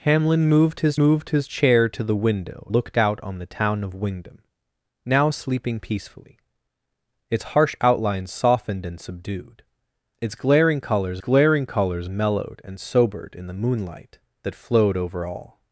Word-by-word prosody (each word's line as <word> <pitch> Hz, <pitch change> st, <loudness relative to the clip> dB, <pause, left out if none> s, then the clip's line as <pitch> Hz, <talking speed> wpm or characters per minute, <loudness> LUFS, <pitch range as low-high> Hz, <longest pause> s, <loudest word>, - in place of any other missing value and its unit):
Hamlin 155 Hz, +1 st, +3 dB
moved 155 Hz, +1 st, +4 dB
his 150 Hz, -3 st, +1 dB
moved 150 Hz, +1 st, +3 dB
his 145 Hz, -3 st, 0 dB
chair 120 Hz, -6 st, +4 dB
to 105 Hz, +1 st, -7 dB
the 110 Hz, -1 st, -1 dB
window, 100 Hz, -3 st, -3 dB
looked 120 Hz, 0 st, -1 dB
out 105 Hz, -2 st, +2 dB
on 95 Hz, -1 st, -10 dB
the 90 Hz, -, -10 dB
town 105 Hz, 0 st, -2 dB
of 95 Hz, -1 st, -9 dB
Wingdam, 95 Hz, -3 st, -8 dB, 0.6 s
now 140 Hz, +4 st, +3 dB
sleeping 130 Hz, -5 st, -4 dB
peacefully 100 Hz, 0 st, -10 dB, 0.9 s
its 115 Hz, -, -2 dB
harsh 150 Hz, 0 st, +2 dB
outlines 105 Hz, -7 st, +1 dB
softened 110 Hz, -6 st, 0 dB
and 85 Hz, -1 st, -9 dB
subdued, 90 Hz, +1 st, -11 dB, 0.6 s
its 115 Hz, -1 st, -5 dB
glaring 145 Hz, +4 st, +3 dB
colors 95 Hz, -5 st, -3 dB
glaring 140 Hz, +7 st, +4 dB
colors 90 Hz, -5 st, -3 dB
mellowed 105 Hz, +1 st, -3 dB
and 95 Hz, 0 st, -13 dB
sobered 115 Hz, 0 st, 0 dB
in 90 Hz, 0 st, -13 dB
the 90 Hz, -, -10 dB
moonlight 105 Hz, -4 st, -5 dB, 0.2 s
that -, -, -6 dB
flowed 105 Hz, -5 st, +1 dB
over 90 Hz, -1 st, -5 dB
all. 90 Hz, -, -12 dB
110 Hz, 155 wpm, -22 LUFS, 95-135 Hz, 0.9 s, moved